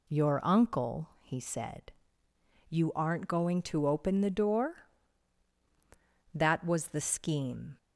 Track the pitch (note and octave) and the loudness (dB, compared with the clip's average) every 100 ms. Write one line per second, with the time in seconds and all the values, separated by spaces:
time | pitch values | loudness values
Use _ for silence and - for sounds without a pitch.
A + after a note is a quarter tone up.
0 | _ D3+ D3 C#3+ - G3+ A#3+ C#3+ B2 B2 | _ 2 2 2 4 4 4 2 -2 -4
1 | D#3+ - - B2+ - B2 A#2 - - - | -10 -16 -8 -8 -6 -6 -6 -10 -18 -20
2 | _ _ _ _ _ _ _ D#3+ D#3+ - | _ _ _ _ _ _ _ 0 0 0
3 | D#3+ E3+ F#3 E3+ F3 F3+ - D#3 C#3+ D3+ | -2 -2 -2 -2 0 -2 -2 0 2 0
4 | F#3+ G3 G3+ F#3 G#3 A3 C#4 F4 - _ | 0 0 0 0 2 2 0 -6 -20 _
5 | _ _ _ _ _ _ _ _ _ - | _ _ _ _ _ _ _ _ _ -20
6 | _ _ _ D3+ D#3 E3 E3+ E3+ - D3+ | _ _ _ 2 2 4 2 0 0 -4
7 | - - - D3 C3 A#2 A#2+ C3+ _ | -4 -4 -2 -2 -2 -6 -12 -16 _